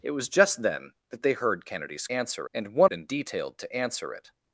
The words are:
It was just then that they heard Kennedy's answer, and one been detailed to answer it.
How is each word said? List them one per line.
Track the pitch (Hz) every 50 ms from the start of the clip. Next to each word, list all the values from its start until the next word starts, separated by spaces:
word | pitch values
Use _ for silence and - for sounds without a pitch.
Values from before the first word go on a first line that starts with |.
It | - 135
was | 147 139 127 -
just | - 175 202 - - 117
then | 110 101 78 67 67 69 _ _ _ _
that | - 117 -
they | 139 131
heard | - 120 113 98 87 -
Kennedy's | - 104 85 76 73 73 73 - -
answer, | 123 127 123 - - - 71 - -
and | 117 107 101 107
one | 139 185 190
been | 95 85 78
detailed | - 135 143 135 - - 90 73 67 - -
to | - - -
answer | 123 127 120 - - - 67
it. | - - _ - _ _ _ _